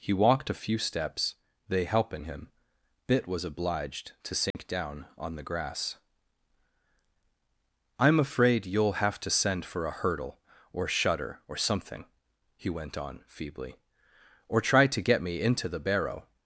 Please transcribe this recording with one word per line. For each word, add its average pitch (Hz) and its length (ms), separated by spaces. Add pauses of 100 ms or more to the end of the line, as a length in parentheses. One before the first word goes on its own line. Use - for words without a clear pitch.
He 101 100
walked 117 360
a - 160
few 110 140
steps, - 560 (320)
they 92 180
helping 90 400
him, 76 240 (560)
bit 123 220
was 90 180
obliged 80 680 (100)
to - 100
sink - 340
down 73 380 (100)
on 82 200
the 73 80
grass. 80 560 (2000)
'I 127 80
am 160 120
afraid 123 460
you'll 101 320
have 104 220
to - 100
send 95 340
for 82 220
a 78 80
hurdle, 78 460 (340)
or 87 140
shutter, 76 600
or 73 80
something,' - 520 (500)
he - 100
went 80 300
on 71 300
feebly, 65 480 (720)
'or 113 120
try 135 280
to 104 200
get 113 140
me 85 180
into 117 300
the 82 100
barrow.' 92 480 (180)